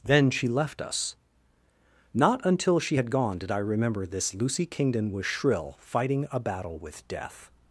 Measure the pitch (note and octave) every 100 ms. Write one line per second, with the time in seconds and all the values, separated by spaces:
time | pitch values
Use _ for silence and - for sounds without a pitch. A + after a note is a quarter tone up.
0 | - D3 C3+ - B2 A#2+ D3+ - - -
1 | - - _ _ _ _ _ _ _ _
2 | _ A2 D#3+ C4 F#3 F3+ - E3+ - C#3+
3 | A#2 C3 A#2 F2+ F#2 G2+ G#2 G#2+ A#2 G2+
4 | F#2 F#2+ - G2 B2+ - E3+ - C#3 A#2
5 | G#2+ F#2+ F#2 - C#3+ G2 D2 - - A#2+
6 | C3 C#3 C#3+ B2+ A2 F#2 F2 D#2+ D#2 -
7 | _ F2+ - - - _ _